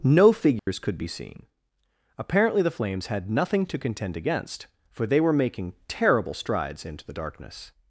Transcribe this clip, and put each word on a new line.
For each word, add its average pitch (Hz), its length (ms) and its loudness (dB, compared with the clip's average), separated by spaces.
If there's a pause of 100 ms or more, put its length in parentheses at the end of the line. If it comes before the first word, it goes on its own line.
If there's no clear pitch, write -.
No 175 300 8
figures 117 460 0
could 90 180 -4
be 82 100 -6
seen. - 380 -12 (720)
Apparently 208 460 2
the 165 80 2
flames 95 360 -4
had 101 220 -4
nothing 180 380 0
to - 100 -6
contend 104 400 -6
against, 127 480 -6 (240)
for - 160 -4
they 135 160 2
were 160 120 2
making 117 400 -2 (140)
terrible 117 460 0
strides 76 520 -4
into 78 200 -10
the 73 80 -14
darkness. - 580 -10 (200)